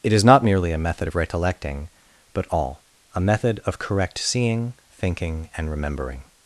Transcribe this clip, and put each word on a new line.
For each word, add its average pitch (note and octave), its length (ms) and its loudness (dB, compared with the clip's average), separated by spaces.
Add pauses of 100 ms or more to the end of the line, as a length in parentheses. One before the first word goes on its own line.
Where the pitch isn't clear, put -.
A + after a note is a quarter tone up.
It A2 80 0
is G#2 120 4
not B2+ 200 10
merely F#2+ 280 2
a D#2+ 80 -2
method E2+ 300 -2
of F2 100 -6
recollecting, E2 720 -4 (460)
but F#2+ 160 -2
all C#2 300 -2 (340)
a F2+ 60 -2
method G#2+ 440 0
of - 140 -4
correct - 400 -2
seeing, A#2+ 560 -2 (160)
thinking E2 640 -4
and D#2 140 -4
remembering. C#2 520 -6 (220)